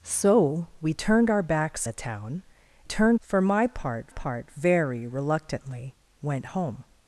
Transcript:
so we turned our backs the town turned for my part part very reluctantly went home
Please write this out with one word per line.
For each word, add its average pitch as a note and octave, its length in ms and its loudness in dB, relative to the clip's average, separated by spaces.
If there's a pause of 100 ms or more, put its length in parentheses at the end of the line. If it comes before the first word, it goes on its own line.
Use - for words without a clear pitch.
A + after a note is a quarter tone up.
so E3+ 640 2 (140)
we D#3 120 0
turned A3 360 4
our G#3 140 2
backs D#3 440 -2
the A2+ 100 -6
town A#2 500 -10 (420)
turned A3+ 360 2
for F#3+ 200 0
my G3+ 260 2
part A#2+ 440 -6
part - 480 -8
very C#3+ 500 2
reluctantly C3+ 880 -4 (260)
went C#3 240 -4
home D#3+ 380 -6 (240)